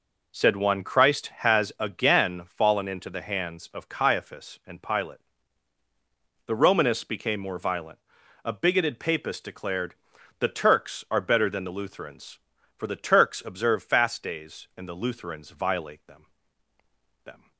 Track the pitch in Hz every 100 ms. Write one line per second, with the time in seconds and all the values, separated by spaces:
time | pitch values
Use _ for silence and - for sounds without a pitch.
0 | _ _ _ - 120 101 101 98 95 135
1 | 135 147 - - 117 110 104 - 107 92
2 | 131 170 98 87 85 _ 107 104 98 92
3 | 95 90 95 98 87 82 - - - -
4 | 135 104 - 76 - - - 87 - 107
5 | 87 71 _ _ _ _ _ _ _ _
6 | _ _ _ _ - 110 160 190 131 110
7 | - 110 113 104 95 90 95 90 80 85
8 | _ _ _ _ 113 104 175 185 160 123
9 | - 160 113 92 104 - 101 92 90 _
10 | _ _ - _ 120 - 208 135 - -
11 | - 110 92 113 107 98 92 92 98 -
12 | 76 69 - - _ _ _ _ 104 98
13 | - 196 143 - 113 92 117 107 - 127
14 | 117 - 95 82 78 - - - 90 87
15 | 120 117 87 78 73 76 92 92 76 76
16 | - 76 _ _ _ _ _ _ _ _
17 | _ _ - - _